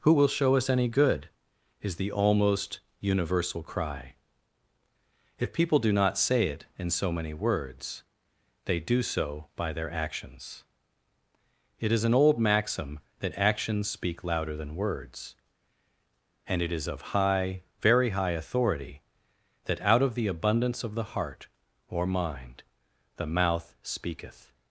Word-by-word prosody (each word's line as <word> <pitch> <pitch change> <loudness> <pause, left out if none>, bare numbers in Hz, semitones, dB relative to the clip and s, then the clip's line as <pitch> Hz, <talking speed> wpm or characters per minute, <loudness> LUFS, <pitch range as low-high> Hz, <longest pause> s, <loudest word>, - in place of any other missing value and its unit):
"Who 155 - +7
will 145 -2 +6
show 135 -1 +3
us 130 0 +1
any 125 -1 +3
good?" 135 +4 +3 0.5
is 95 -5 -5
the 100 +2 -2
almost 100 -1 +2 0.2
universal 90 -3 0
cry. 70 -7 -6 1.2
If - - -3
people 165 -2 +4
do 110 -6 +2
not 100 -2 +3
say - - +4
it, - - -8
in 90 -1 -4
so 90 +1 +1
many 80 -2 -4
words, 65 -3 -3 0.6
they 85 - +1
do 120 +10 +1
so 75 -7 -3
by 80 -2 -3
their 80 -1 -5
actions. 80 -2 -6 1.2
It 110 -1 -1
is 115 -1 +3
an 115 +1 +4
old 150 0 +6
maxim 105 -9 +1 0.2
that - - -4
actions 105 +1 +2
speak 90 -2 -4
louder 80 -3 -2
than 75 0 -8
words; 85 -10 -5 1.1
and 90 -1 0
it 85 - -3
is 80 -4 -3
of - - -7
high, 95 -2 +1 0.2
very 120 +3 +5
high 95 -3 0
authority, 80 - -2 0.6
that - - -2
out 110 +4 +6
of 135 -4 +2
the 120 - -1
abundance 105 +7 +1
of 110 -2 -6
the 115 -2 -4
heart - - -5 0.4
(or 90 0 -1
mind) 75 -9 -4 0.5
the - - -4
mouth 85 -2 0
speaketh. 85 -6 -8
95 Hz, 145 wpm, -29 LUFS, 80-110 Hz, 1.2 s, Who